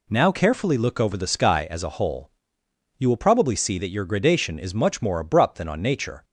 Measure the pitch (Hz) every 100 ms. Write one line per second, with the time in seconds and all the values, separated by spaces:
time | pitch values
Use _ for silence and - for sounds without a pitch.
0 | _ 110 175 180 190 254 190 127 120 -
1 | 107 92 92 - 113 80 78 85 85 -
2 | 92 64 65 _ _ _ _ _ _ _
3 | 127 120 190 233 156 101 - 92 90 101
4 | 92 104 131 170 - 78 92 104 175 -
5 | 110 85 78 170 127 - 80 76 110 143
6 | - - _